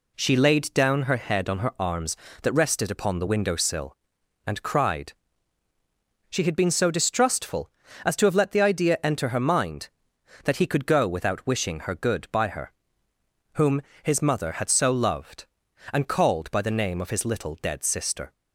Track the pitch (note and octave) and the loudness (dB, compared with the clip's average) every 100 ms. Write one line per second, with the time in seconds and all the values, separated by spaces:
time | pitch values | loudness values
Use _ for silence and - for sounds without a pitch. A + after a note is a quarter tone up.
0 | _ - - C3 D3 D3+ D3 - C3+ C#3 | _ -6 2 4 6 4 2 2 4 2
1 | C3+ B2 - G2+ F#2 F#2+ A#2 - F#2 E2+ | 0 -2 0 -2 0 -2 -4 -2 -4 -2
2 | D#2+ - - - B2 C3+ D3+ - G2 - | -6 -8 -14 -4 0 2 2 0 -4 -2
3 | G#2 F2+ F2+ G#2+ G2 E2+ - D#2+ C#2 _ | -2 -2 0 0 0 0 -2 -4 -8 _
4 | _ _ _ _ - G2+ - D3+ B2 D#2 | _ _ _ _ -8 -6 -2 0 0 -2
5 | C#2+ _ _ _ _ _ _ _ _ _ | -8 _ _ _ _ _ _ _ _ _
6 | _ _ _ - E3+ D#3+ F3+ - F3+ E3 | _ _ _ -2 0 2 2 2 2 2
7 | - - B3+ - - E2+ C#2 _ _ - | -2 2 2 2 -4 -8 -8 _ _ -4
8 | F3+ - G3+ F#3 F#3+ G#3 G3+ F3+ E3+ E3+ | -4 4 4 4 2 2 2 2 2 2
9 | D3+ D3+ C3 B2 C3+ F3 F2+ D2+ - _ | 0 0 0 0 0 0 -2 -8 -16 _
10 | _ _ _ - - - F#3 D3+ - D3+ | _ _ _ -6 -4 0 2 0 2 2
11 | G#2+ F2 G2+ F2+ - B2+ - D#2 - F2+ | 2 0 -2 -2 -2 -2 -2 -6 -8 -4
12 | B2 F#2+ - A2 G#2+ D#2+ B1+ _ _ _ | -2 -2 -2 -2 -2 -6 -12 _ _ _
13 | _ _ _ _ _ - D3+ C#3 - - | _ _ _ _ _ 0 2 2 -4 -8
14 | - C#3+ D3 B2 E2 - G#2 - C3 B2+ | -2 0 0 0 -4 -6 -2 2 2 2
15 | A2+ D2+ - - - _ _ _ - C#3+ | 0 -2 -8 -20 -20 _ _ _ -4 -2
16 | C#3 - D#3+ E2+ E2 G#2 G#2 A2 G2+ F2 | 0 2 2 2 -2 -2 0 0 -2 -2
17 | F2 G#2+ A2+ A2 D#2+ D#2+ E2+ D2 - - | -4 -4 -2 -4 -6 -6 -6 -4 -4 -4
18 | - - C2+ _ _ | -4 -6 -10 _ _